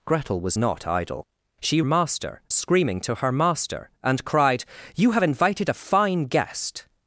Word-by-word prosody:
Gretel 135 - -1
was 95 +2 -2
not 115 -5 -1
idle; 85 0 -4 0.3
she 155 +2 +2
master 160 +1 -1
screaming 175 - +2
to 120 +5 -3
her 130 +3 -1
master, 160 +3 -1
and 130 0 0
cried: 140 -5 +3 0.3
'You 230 +7 +4
have 230 - +2
invited 180 +6 +1
a - - -1
fine 190 -5 +2
guest! 125 - -2
150 Hz, 155 wpm, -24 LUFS, 125-175 Hz, 0.3 s, You